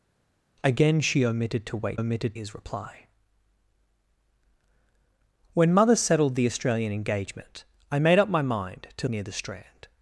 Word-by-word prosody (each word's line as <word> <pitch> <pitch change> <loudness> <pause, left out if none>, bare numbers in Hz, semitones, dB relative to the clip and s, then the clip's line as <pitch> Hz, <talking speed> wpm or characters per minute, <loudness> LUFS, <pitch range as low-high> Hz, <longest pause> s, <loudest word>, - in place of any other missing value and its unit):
Again 155 +4 +3
she 135 -1 +2
omitted 115 -1 -3
to 115 - -7
wait 105 +1 -5
omitted 115 0 -4
his 105 -1 -12
reply. - - -12 2.4
"When 170 +1 +4
mother 225 +3 +6
settled 155 - +2
the 125 -1 +2
Australian 115 -2 -2
engagement, 105 -2 -7 0.3
I 145 - -1
made 170 +6 +6
up 200 - +2
my 165 -5 0
mind 110 -8 -5
to 135 - -3
near 110 -4 -5
the 100 0 -12
Strand. - - -11
120 Hz, 140 wpm, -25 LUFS, 110-155 Hz, 2.4 s, mother